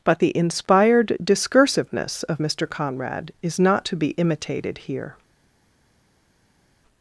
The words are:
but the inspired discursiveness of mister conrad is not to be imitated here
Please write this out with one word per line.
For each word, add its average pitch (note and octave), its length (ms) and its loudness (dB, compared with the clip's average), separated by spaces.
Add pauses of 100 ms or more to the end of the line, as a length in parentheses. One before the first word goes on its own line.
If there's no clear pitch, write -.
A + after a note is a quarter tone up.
but E3 180 2
the E3+ 140 2
inspired G#3 880 2
discursiveness G3 1000 0
of D3+ 160 -4
mister D3+ 300 -4
conrad C3+ 640 -6 (100)
is E3+ 160 -4
not F#3+ 300 2
to F#3 100 -6
be D3+ 120 0
imitated - 680 -2
here C#3+ 400 -10 (1800)